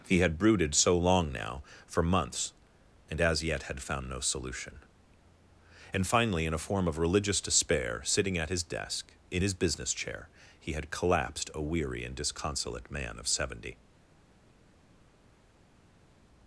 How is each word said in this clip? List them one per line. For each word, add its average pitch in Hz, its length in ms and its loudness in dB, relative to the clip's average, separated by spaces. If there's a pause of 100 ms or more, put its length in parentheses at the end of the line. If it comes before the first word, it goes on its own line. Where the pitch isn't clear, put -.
He 92 120 6
had 85 180 4
brooded 90 380 4
so 90 220 6
long 87 340 4
now, 58 320 -6 (220)
for - 180 0
months, 82 500 0 (560)
and 80 120 2
as 82 220 4
yet 76 200 -2
had - 180 -8
found 67 280 -6
no 64 100 -8
solution. - 640 -6 (1080)
And 95 140 0
finally, 110 380 2
in 80 80 0
a 82 120 -4
form 98 220 0
of 76 100 0
religious 92 440 2
despair, 60 600 0
sitting 95 340 0
at 80 120 -4
his 87 160 -4
desk, - 540 -8 (140)
in 90 120 0
his 98 120 0
business 80 400 -2
chair, - 360 -8 (300)
he - 140 -6
had 76 160 -6
collapsed, 87 640 0
a 76 80 -6
weary 73 420 -2
and 62 120 -8
disconsolate 67 760 -6
man 62 260 -8
of 58 100 -8
seventy. 58 500 -4 (2750)